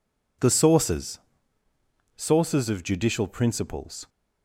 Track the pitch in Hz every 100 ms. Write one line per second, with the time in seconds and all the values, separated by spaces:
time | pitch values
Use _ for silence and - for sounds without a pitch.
0 | _ _ _ _ 127 - 160 160 - 78
1 | - - _ _ _ _ _ _ _ _
2 | _ - - 156 165 151 113 101 85 95
3 | 113 - 98 - 120 - 87 76 - -
4 | - _ _ _